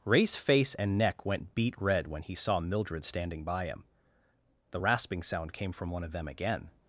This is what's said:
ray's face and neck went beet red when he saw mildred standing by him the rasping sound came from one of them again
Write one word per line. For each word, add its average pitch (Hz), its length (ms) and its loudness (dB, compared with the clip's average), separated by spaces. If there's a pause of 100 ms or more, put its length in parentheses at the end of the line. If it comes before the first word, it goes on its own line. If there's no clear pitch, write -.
ray's 151 320 6
face 139 400 4
and 101 220 0
neck 104 280 2
went 98 280 -2
beet 117 260 0
red 95 280 2
when 78 160 -6
he 92 100 -8
saw 95 260 2
mildred 85 440 -2
standing 85 400 -4
by 90 220 -4
him - 200 -8 (840)
the 92 80 -4
rasping 98 440 0
sound 82 300 -2
came 95 200 -4
from 87 180 -6
one 87 140 -4
of 80 80 -8
them 80 160 -6
again 87 420 -4 (180)